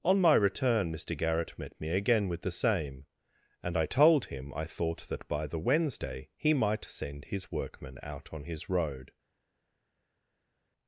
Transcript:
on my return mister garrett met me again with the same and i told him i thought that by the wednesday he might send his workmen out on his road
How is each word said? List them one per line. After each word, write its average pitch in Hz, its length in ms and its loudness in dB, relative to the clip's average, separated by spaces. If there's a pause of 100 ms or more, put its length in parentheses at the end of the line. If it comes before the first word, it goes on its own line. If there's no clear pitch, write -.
on 190 160 4
my 175 140 6
return 110 560 4
mister 82 240 -4
garrett 82 460 0
met 71 200 -8
me 78 100 -2
again 101 380 2
with 87 140 -2
the 92 100 0
same 73 540 -2 (580)
and 87 140 -2
i 80 80 4
told 151 400 4
him 69 300 -6
i 78 100 -2
thought 82 440 -4
that - 180 -6
by 76 180 -2
the 78 140 -4
wednesday 98 760 -2
he 151 160 0
might 110 320 2
send 71 420 -8
his - 260 -6
workmen 67 500 -6
out 73 320 -8
on 73 120 -8
his 80 260 -6
road 73 420 -2 (1800)